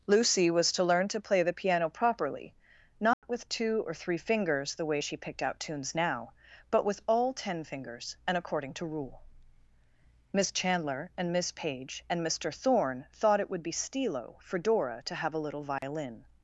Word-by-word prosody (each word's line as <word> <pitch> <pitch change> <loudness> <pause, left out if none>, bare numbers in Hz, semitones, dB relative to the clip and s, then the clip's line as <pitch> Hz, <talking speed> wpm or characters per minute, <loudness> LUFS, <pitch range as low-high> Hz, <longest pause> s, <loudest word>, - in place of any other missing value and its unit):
Lucy 205 -4 +7
was 170 -1 +5
to 185 - +2
learn 180 +1 +4
to 220 +1 -3
play 195 -3 +4
the 175 +1 +1
piano 175 -2 +2
properly, 235 +8 -1 0.5
not 230 +2 +3
with 240 -1 -4
two 220 -2 0
or 165 - -5
three 170 +2 -3
fingers 160 -7 +1
the 170 - -4
way 155 -1 +1
she 145 +1 -3
picked - - -9
out - - -2
tunes 140 -5 -5
now, 165 -8 0 0.4
but 225 -2 +4
with 205 -1 -1
all 240 +4 +4
ten 180 -9 -4
fingers 120 -4 -9
and 180 -1 +2
according 155 -8 -4
to 175 - -6
rule. 150 -5 -8 1.1
Miss 195 -1 +3
Chandler 170 -4 0
and 180 -2 -1
Miss 180 0 +1
Page 135 -4 -6
and 170 -1 -1
Mister 160 0 0
Thorne 140 - +2
thought 210 -2 +4
it - - -5
would 185 -3 -4
be 165 +1 -5
stilo 265 +9 -3
for 190 - -4
Dora 215 +3 +1
to 180 - -4
have 160 -1 -2
a 155 -1 -2
little 145 0 -6
violin. 135 -3 -6
170 Hz, 185 wpm, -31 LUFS, 150-200 Hz, 1.1 s, Lucy